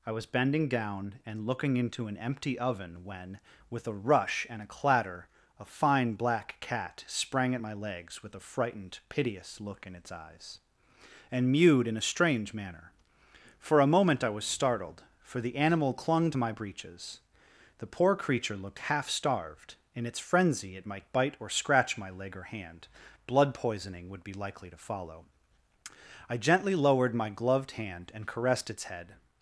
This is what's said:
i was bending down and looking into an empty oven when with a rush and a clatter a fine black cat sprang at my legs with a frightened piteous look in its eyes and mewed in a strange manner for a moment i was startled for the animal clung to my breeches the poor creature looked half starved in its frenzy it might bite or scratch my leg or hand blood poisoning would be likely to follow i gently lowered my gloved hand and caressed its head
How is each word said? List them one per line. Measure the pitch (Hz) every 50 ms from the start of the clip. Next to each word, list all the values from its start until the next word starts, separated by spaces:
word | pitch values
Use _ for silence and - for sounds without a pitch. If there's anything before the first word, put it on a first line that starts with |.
| _
i | 120
was | 113 113 -
bending | - - 123 127 135 143 156 160
down | 135 127 117 107 104 101 98 98 101 98 - _
and | 113 107 110 107
looking | 117 127 - - 143 127
into | 123 123 117 - - 117
an | 104 104
empty | 82 110 123 139 - - 147 123
oven | - 123 127 120 95 95 85 85 87 90
when | 98 98 92 90 92 98 - _ - - _ - _
with | 123 113 -
a | 117 107
rush | 101 98 127 147 123 95 - - - - -
and | 120 107
a | 104
clatter | - - - - 143 131 120 107 92 87 87 - _ _ _ _ _ _ _
a | 104
fine | - - - 151 143 143 135 123 117 107
black | 98 117 120 117 107 - - - _
cat | - - 131 113 95 87 - - -
sprang | - - - - - - 131 127 127 127
at | 123
my | 113 107 107
legs | 101 107 104 95 87 85 82 - -
with | - 101 -
a | 95
frightened | - - - 135 120 120 - 104 95 90 - - _ _
piteous | - - 143 120 101 90 - - - -
look | 104 101 98 - - 95
in | 92
its | 87 - -
eyes | 90 85 80 78 82 90 - - - - _ _ _ _ _ _ _ _ - - - - - _
and | 127 127 123 127
mewed | 135 151 175 175 147 127 117 113
in | 110
a | 110
strange | - - - - 175 165 139 113 104 - -
manner | 104 101 92 82 80 80 - _ _ _ _ _ _ _ _ - - - - - _
for | - - 156 147
a | 139 139
moment | 160 185 202 175 147 120
i | 127 113
was | 104 107 104
startled | - - - 143 131 120 101 92 80 80 - - _ _ _
for | _ - - 127
the | 113 123 127
animal | 139 147 160 170 160 147 135 117
clung | - - - 160 165 165 165
to | 139
my | 131 120 113
breeches | 104 - 110 101 90 - - - 85 - - - - - _ _ _ _ _ _ - - - - _
the | _ 95
poor | 92 - - 170 190 196
creature | 185 - - 135 117 - - 104
looked | 98 95 98 - -
half | - - 147 147 139 -
starved | - - - 147 127 101 82 78 76 - - - - _ _ _ _
in | 120 120
its | 120 - -
frenzy | - - - 180 185 175 131 - - 95 92
it | 95 92
might | 104 98 98 - _ -
bite | 131 127 147 - _
or | 113 98
scratch | - - - - 143 131 120 - - -
my | 98 95
leg | 92 92 95 98 92
or | 95 90
hand | - - 107 92 82 82 82 - - - - - - - _ _
blood | - 123 139 143 139 123
poisoning | - - 120 107 98 92 101 92 87 87 90
would | 98 92 -
be | 101 98
likely | 98 101 98 - - - 90
to | 82
follow | - - - 110 98 90 82 80 85 - _ _ _ _ _ _ _ _ _ _ _ _ - - - - - - - - -
i | 120
gently | 120 104 147 170 185 196 196 190
lowered | 165 139 143 139 127 127 123 113
my | 120 110 107
gloved | 101 101 113 123 131 135 135 - -
hand | - 110 98 90 87 87 - -
and | 107 104
caressed | - - 117 120 127 127 - - -
its | 104 - -
head | - 95 87 85 92 101 - _ _ _ _